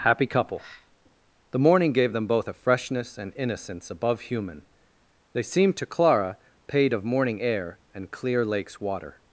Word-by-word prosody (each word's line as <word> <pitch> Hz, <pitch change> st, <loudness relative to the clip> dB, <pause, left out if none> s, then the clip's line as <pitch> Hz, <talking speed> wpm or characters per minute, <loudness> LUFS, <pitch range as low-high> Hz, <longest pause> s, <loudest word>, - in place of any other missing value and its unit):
Happy -, -, +5 dB
couple! -, -, -1 dB, 0.9 s
The 125 Hz, -, -1 dB
morning 165 Hz, +1 st, +6 dB
gave 125 Hz, -2 st, +3 dB
them 115 Hz, -1 st, -2 dB
both 115 Hz, +1 st, 0 dB
a -, -, -6 dB
freshness 125 Hz, -1 st, -1 dB
and 100 Hz, -1 st, -10 dB
innocence 105 Hz, -8 st, -6 dB
above 120 Hz, -1 st, -1 dB
human. 105 Hz, -, -7 dB, 0.7 s
They -, -, -1 dB
seemed 185 Hz, 0 st, +3 dB
to -, -, -5 dB
Clara 110 Hz, -, +3 dB, 0.3 s
paid 140 Hz, -3 st, +3 dB
of 105 Hz, -4 st, -1 dB
morning 120 Hz, -2 st, 0 dB
air 100 Hz, -6 st, -2 dB
and 95 Hz, -2 st, -12 dB
clear 125 Hz, -2 st, -1 dB
lakes 105 Hz, -2 st, -4 dB
water. 100 Hz, -4 st, -7 dB
120 Hz, 160 wpm, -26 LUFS, 100-130 Hz, 0.9 s, morning